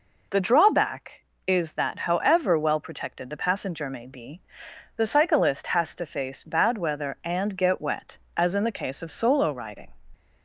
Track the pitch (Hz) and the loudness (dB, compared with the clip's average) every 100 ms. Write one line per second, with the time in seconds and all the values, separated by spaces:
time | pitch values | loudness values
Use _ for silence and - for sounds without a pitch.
0 | _ _ _ 202 185 254 415 226 123 127 | _ _ _ 0 4 6 6 4 0 -4
1 | - - _ _ - 180 165 - 135 - | -14 -20 _ _ 0 0 0 -2 -2 -2
2 | - 170 247 339 269 160 151 156 - - | 0 2 4 2 4 2 2 0 -2 -8
3 | 139 - 127 147 180 196 196 160 139 131 | -10 -8 -10 -4 -2 0 -2 -4 -6 -8
4 | 123 131 117 170 _ - - - - - | -12 -14 -14 -16 _ -20 -18 -18 -14 0
5 | 220 294 330 277 160 139 - 175 160 - | 2 4 4 4 4 0 -2 0 0 -6
6 | 165 147 131 135 - 160 202 226 165 147 | -6 -4 -4 -6 -2 2 2 2 -2 -2
7 | 143 - 175 180 208 185 180 185 147 110 | -4 -6 -4 -2 -2 2 0 2 -2 -4
8 | - - _ - 175 196 226 - 135 139 | -8 -20 _ 0 0 2 -2 -2 -6 -6
9 | 165 - 233 285 170 127 110 104 - - | -4 0 2 2 2 -2 -8 -10 -14 -18
10 | - - _ _ | -18 -20 _ _